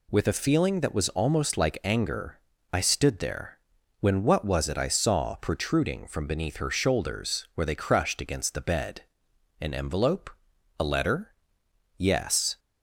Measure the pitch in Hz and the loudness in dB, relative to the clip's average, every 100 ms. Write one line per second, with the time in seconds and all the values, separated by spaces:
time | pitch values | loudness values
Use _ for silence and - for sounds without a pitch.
0 | _ 104 107 - - 151 185 190 139 104 | _ 2 2 0 2 4 4 2 0 0
1 | 90 - 120 156 147 - 80 - 95 113 | 0 0 2 2 0 0 0 0 -2 0
2 | 104 107 90 - _ _ _ 92 - - | 0 -4 -8 -14 _ _ _ 0 0 4
3 | 143 101 67 - - - _ _ _ _ | 2 2 -6 -6 -12 -18 _ _ _ _
4 | 101 98 110 196 101 87 80 69 67 - | 2 4 2 2 4 2 2 -2 -2 0
5 | 117 90 58 55 - 82 - 165 139 64 | 2 2 0 -4 -4 -4 0 0 0 -4
6 | - - 73 78 78 - 67 - 135 123 | -8 -6 -4 -2 -4 -4 -4 0 2 0
7 | 73 53 - - - - 78 76 - 110 | -2 -6 -6 -8 -8 -4 -4 -4 2 2
8 | 78 - - 67 - - - 156 107 - | 2 -6 -8 -6 -4 -4 -2 -2 -4 -10
9 | _ _ _ _ _ _ 80 65 69 92 | _ _ _ _ _ _ -6 -4 -4 0
10 | 123 196 - - _ _ _ - 76 71 | 0 0 -8 -20 _ _ _ -4 0 2
11 | 82 147 220 _ _ _ _ _ _ _ | 2 -2 -4 _ _ _ _ _ _ _
12 | 95 82 - - - - _ _ | 2 2 0 -2 -2 -6 _ _